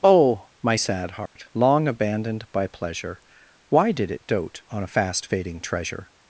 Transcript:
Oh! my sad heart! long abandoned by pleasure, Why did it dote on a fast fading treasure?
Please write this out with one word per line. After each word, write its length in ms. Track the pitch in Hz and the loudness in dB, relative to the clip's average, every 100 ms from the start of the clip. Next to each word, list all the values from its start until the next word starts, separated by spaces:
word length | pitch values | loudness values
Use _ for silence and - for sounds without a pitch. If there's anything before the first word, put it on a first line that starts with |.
Oh! 440 | 196 185 135 107 - _ | 8 8 6 2 -6 _
my 140 | 117 | 0
sad 380 | 113 - 95 90 | 0 0 -4 -6
heart! 360 | 90 104 - - | -10 -12 -14 -10
long 360 | 113 127 147 151 | 2 4 4 2
abandoned 580 | 117 107 107 110 110 - | -2 -2 -2 -4 -8 -6
by 160 | 98 95 | -4 -4
pleasure, 500 | - 87 85 90 87 _ _ _ _ _ | -6 -8 -8 -10 -14 _ _ _ _ _
Why 220 | 147 220 | 2 2
did 220 | 143 92 | -2 -4
it 140 | - - | -6 -2
dote 340 | 104 82 - _ | -4 -4 -12 _
on 120 | 110 | -8
a 120 | 95 | -2
fast 340 | 117 95 90 | 0 0 -4
fading 380 | - 98 90 85 | -4 -4 -4 -10
treasure? 500 | - 87 85 - - _ | -6 -6 -6 -10 -16 _